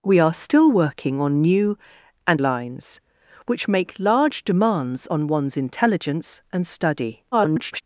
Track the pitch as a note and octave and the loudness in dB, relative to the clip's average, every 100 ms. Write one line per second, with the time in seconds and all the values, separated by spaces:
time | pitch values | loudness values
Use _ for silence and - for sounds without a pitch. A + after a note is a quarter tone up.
0 | G3 F#3 D#3+ E3 - D4 D#4+ G#3+ D3+ - | 4 4 4 0 2 4 6 4 0 -2
1 | C#3 C#3 C#3+ C#3+ D#3+ F#3+ G#3 G3+ - - | -4 -2 0 2 2 2 0 -4 -12 -20
2 | _ _ - D#3 C3+ B2 A#2+ B2+ - - | _ _ -2 0 0 -2 -6 -14 -16 -20
3 | _ _ _ - - A#3+ - F#3+ F3 - | _ _ _ -14 -6 -4 0 0 -2 -2
4 | G3 A#3+ D4+ - - F3+ A3 F#3 B2+ B2+ | 0 2 0 -2 -2 2 2 0 -4 -8
5 | - D#3 D3+ D3+ C#3 C#3 C3 - A#3 F#3+ | -4 -4 0 -2 -2 -4 -6 0 0 0
6 | - D#3 - - _ F#3 F3+ - E3 D3+ | -2 -6 -6 -16 _ -6 -4 -2 -2 -2
7 | A#2 A2 _ A#3 D#3 D#3 - - | -6 -8 _ 0 2 0 -4 -12